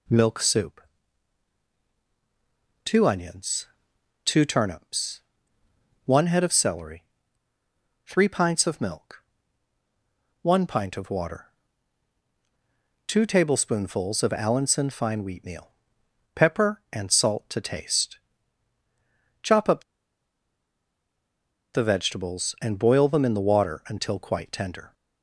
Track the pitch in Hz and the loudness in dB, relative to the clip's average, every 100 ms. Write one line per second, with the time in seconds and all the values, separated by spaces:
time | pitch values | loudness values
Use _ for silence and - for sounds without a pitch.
0 | _ 117 113 - - 117 85 _ _ _ | _ 4 4 2 0 0 -4 _ _ _
1 | _ _ _ _ _ _ _ _ _ _ | _ _ _ _ _ _ _ _ _ _
2 | _ _ _ _ _ _ _ _ - 220 | _ _ _ _ _ _ _ _ 0 2
3 | 185 95 85 90 - - - _ _ _ | 2 0 -8 -12 -8 -8 -8 _ _ _
4 | _ _ - 156 147 135 104 76 _ - | _ _ 0 2 2 2 0 -4 _ -8
5 | - - _ _ _ _ _ _ _ _ | -8 -12 _ _ _ _ _ _ _ _
6 | - 131 170 175 175 - 104 85 80 78 | 2 2 4 0 2 2 0 -2 -12 -16
7 | _ _ _ _ _ _ _ _ _ _ | _ _ _ _ _ _ _ _ _ _
8 | - - 202 - 170 165 180 151 104 78 | -4 2 2 2 0 2 -2 -2 -6 -6
9 | _ - _ _ _ _ _ _ _ _ | _ -20 _ _ _ _ _ _ _ _
10 | _ _ _ _ 170 185 180 117 95 98 | _ _ _ _ 0 2 2 -2 -4 -8
11 | 95 95 82 82 - _ _ _ _ _ | -6 -6 -6 -10 -18 _ _ _ _ _
12 | _ _ _ _ _ _ _ _ _ _ | _ _ _ _ _ _ _ _ _ _
13 | - 208 220 185 156 135 - 110 98 104 | -2 0 2 2 2 0 0 -2 -2 -4
14 | 92 110 107 98 110 127 139 - 139 - | -4 -2 -2 0 0 0 0 0 -2 -4
15 | 113 110 98 90 92 80 - _ _ _ | -4 -4 -6 -10 -12 -12 -16 _ _ _
16 | _ _ _ - 160 165 208 214 _ 113 | _ _ _ 0 0 2 -2 -2 _ -10
17 | 98 - 113 104 _ 113 - 80 - - | 0 2 2 -2 _ -10 -8 -10 -4 -4
18 | - - _ _ _ _ _ _ _ _ | -4 -10 _ _ _ _ _ _ _ _
19 | _ _ _ _ - 214 - 156 _ _ | _ _ _ _ 2 2 4 -2 _ _
20 | _ _ _ _ _ _ _ _ _ _ | _ _ _ _ _ _ _ _ _ _
21 | _ _ _ _ _ _ _ - 110 95 | _ _ _ _ _ _ _ -2 0 0
22 | - 98 92 90 - - 117 98 113 135 | -2 -6 -8 -6 -8 -6 -6 2 4 6
23 | 143 151 127 104 98 104 92 76 - 104 | 4 4 2 2 4 4 2 -4 -10 -8
24 | - 98 - 87 85 - 98 82 - _ | -6 -6 -4 -6 -6 -8 -8 -8 -18 _
25 | _ _ | _ _